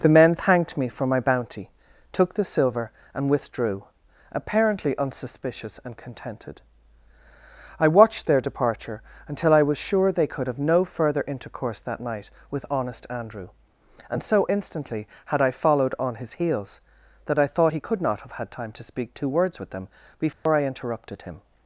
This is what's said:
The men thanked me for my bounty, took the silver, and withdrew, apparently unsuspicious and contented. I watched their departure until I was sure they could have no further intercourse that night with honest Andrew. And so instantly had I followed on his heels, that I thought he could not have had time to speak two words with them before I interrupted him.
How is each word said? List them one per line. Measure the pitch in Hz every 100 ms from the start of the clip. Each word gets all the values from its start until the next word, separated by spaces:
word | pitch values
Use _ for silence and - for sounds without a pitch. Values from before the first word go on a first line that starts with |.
The | 156
men | 160 165
thanked | 170 - 180 170 -
me | 127
for | -
my | 131 131
bounty, | 127 127 117 - 92 _ _ _ _
took | - 180
the | -
silver, | 190 - 131 117 113 _ _
and | - 139
withdrew, | 139 - - 117 98 - _ _ _ _
apparently | - - 214 220 208 147 -
unsuspicious | 139 - 127 - 135 - 110 -
and | 127 117
contented. | - 113 123 107 - - _ _ _ _ _ _ - - - - - -
I | 156
watched | 170 220 - -
their | 139
departure | 120 - 123 110 - 107 - - -
until | 143 165
I | 156
was | 147 147
sure | - 196 190
they | 175 151
could | - 127
have | 123
no | 147 175 185
further | - 151 143 -
intercourse | 135 - - 127 107
that | - 117
night | 120 110 - - -
with | 139 -
honest | 139 123 117 -
Andrew. | 123 113 107 90 _ _ _ _ - -
And | 120
so | - 214 -
instantly | 202 - 160 139 110 104 - -
had | 147
I | 135
followed | 123 160 143 131 -
on | 127 110
his | 120
heels, | - 170 120 98 - _ _ _ _ -
that | 147
I | 143
thought | - 165
he | 151
could | - 208
not | 147 104
have | -
had | - 117
time | - 113
to | -
speak | - - 117
two | - 143
words | 147 185 -
with | 98
them | 95 95 - - _
before | 156 - 160
I | 151
interrupted | 139 123 123 113 - 101
him. | - 76 _ _